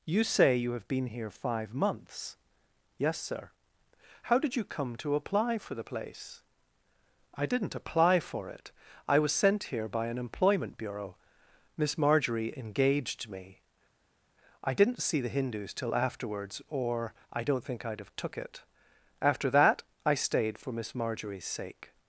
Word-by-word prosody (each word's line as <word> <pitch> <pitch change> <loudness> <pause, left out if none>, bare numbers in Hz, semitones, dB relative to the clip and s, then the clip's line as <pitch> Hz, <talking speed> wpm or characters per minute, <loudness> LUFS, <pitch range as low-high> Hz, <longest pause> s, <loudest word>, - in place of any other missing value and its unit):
"You 195 +8 +3
say 140 - +6
you 120 0 0
have 120 -5 -6
been 130 -1 0
here 115 -2 -6
five 110 +1 -4
months?" 200 +10 -2 0.6
"Yes, - - 0
sir." - - -6 0.7
"How 240 +1 +5
did 275 -3 -1
you 240 - +1
come 135 - -5
to 145 +5 -2
apply 210 +10 +1
for - - -9
the - - -6
place?" - - -9 0.9
"I - - 0
didn't 250 -6 -1
apply 170 +2 +5
for 160 - -7
it. - - -14 0.4
I 145 - +6
was 150 -1 +3
sent 195 +7 +4
here 110 -4 -3
by 115 +2 -2
an 115 +1 -4
employment 185 - +1
bureau. 100 -3 -7 0.6
Miss 150 0 0
Marjorie 140 -5 +3
engaged 130 0 0
me. 95 -1 -12 1.0
I 135 - 0
didn't 240 - +4
see 155 - +2
the 120 - -2
Hindus 120 -7 -3
till 120 -4 -3
afterwards, 105 -5 -2
or 120 -5 -2 0.2
I 120 - -3
don't 135 -2 +1
think 125 -4 -6
I'd 110 -1 -5
have - - -14
took - - -5
it. - - -9 0.6
After - - +3
that, - - +7 0.2
I - - +4
stayed 110 -1 +1
for 130 - -8
Miss 115 +2 -6
Marjorie's 110 -5 -4
sake." - - -7
125 Hz, 160 wpm, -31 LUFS, 115-150 Hz, 1.0 s, that